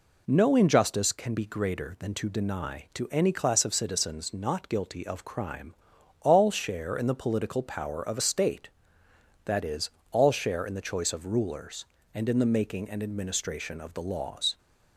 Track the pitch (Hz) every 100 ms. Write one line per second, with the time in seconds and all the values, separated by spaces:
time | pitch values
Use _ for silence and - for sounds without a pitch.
0 | _ _ - 143 240 262 180 127 110 104
1 | 101 - 123 113 104 107 101 90 73 92
2 | 98 101 107 107 101 95 85 69 - -
3 | 123 147 185 185 135 113 113 - 104 95
4 | - 78 80 95 104 180 - 110 90 90
5 | 90 92 - - 90 78 73 - _ _
6 | _ _ 147 175 208 - - 87 82 -
7 | 123 127 123 110 107 127 123 - 73 76
8 | - 110 - - 190 - - _ _ _
9 | _ _ _ _ - 101 85 76 - _
10 | _ 117 143 - 113 87 104 95 - 92
11 | 85 82 87 113 101 73 - - - _
12 | _ 107 113 123 120 113 104 95 101 104
13 | 104 101 95 - - 76 - 78 78 87
14 | 87 90 60 - - - _ _ _